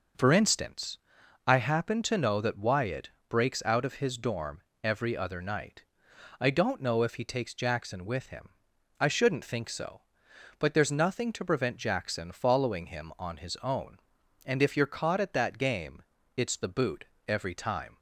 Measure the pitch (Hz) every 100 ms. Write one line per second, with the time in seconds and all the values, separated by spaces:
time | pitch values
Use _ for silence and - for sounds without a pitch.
0 | _ - 127 180 214 - - - - -
1 | _ _ - _ - 131 117 156 - 220
2 | - 220 120 104 107 98 107 139 110 71
3 | - _ _ 117 123 - 110 113 131 -
4 | 135 120 123 95 73 76 _ _ 110 107
5 | 117 82 92 90 90 104 - - _ _
6 | _ - - - 135 139 220 277 131 113
7 | 117 - 117 123 117 - 120 120 - 95
8 | 90 127 - - - _ _ _ _ _
9 | 147 - 233 139 - 120 113 - - -
10 | _ _ _ - - _ 151 156 147 143
11 | 170 - 233 - 180 147 123 - 113 92
12 | - - 85 - 123 131 131 92 85 78
13 | 80 - 90 76 85 - 127 127 87 -
14 | _ _ _ _ - 131 139 - 139 -
15 | 160 190 196 139 113 110 135 107 73 69
16 | _ _ _ - 120 - 104 95 120 73
17 | - _ - 104 98 87 117 90 62 -